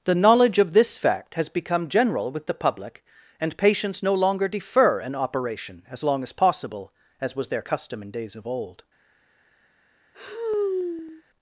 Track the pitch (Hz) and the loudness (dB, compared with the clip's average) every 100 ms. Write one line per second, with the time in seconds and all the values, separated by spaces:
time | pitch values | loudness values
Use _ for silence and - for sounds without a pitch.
0 | - 175 202 240 247 196 190 185 240 - | 0 4 6 6 6 4 4 6 4 2
1 | 135 95 - 165 156 175 160 175 165 196 | 0 0 -6 -6 -4 -6 -2 -2 0 2
2 | 247 127 113 151 - - 151 - 104 - | 2 0 -4 -6 -8 0 0 -2 -14 -16
3 | _ _ _ _ 160 - 202 208 202 190 | _ _ _ _ -8 2 2 4 -2 -2
4 | 190 196 185 190 190 196 - 247 220 104 | 0 2 0 0 -4 -4 0 4 4 2
5 | 120 135 131 131 123 107 - 90 _ 131 | -6 -4 -4 -4 -4 -6 -10 -14 _ -4
6 | 147 139 127 - 190 - 120 104 95 _ | -2 0 -4 2 2 2 -6 -10 -14 _
7 | _ _ 135 135 131 120 - 147 - 113 | _ _ -6 -6 -6 -6 -4 -6 -6 -10
8 | 101 117 110 113 104 127 104 110 _ _ | -8 -10 -10 -10 -8 -8 -8 -14 _ _
9 | _ _ _ _ _ _ _ _ _ _ | _ _ _ _ _ _ _ _ _ _
10 | _ - - 427 453 415 403 381 349 330 | _ -20 -16 -8 -4 -2 0 -2 -4 -8
11 | 320 320 _ _ | -12 -18 _ _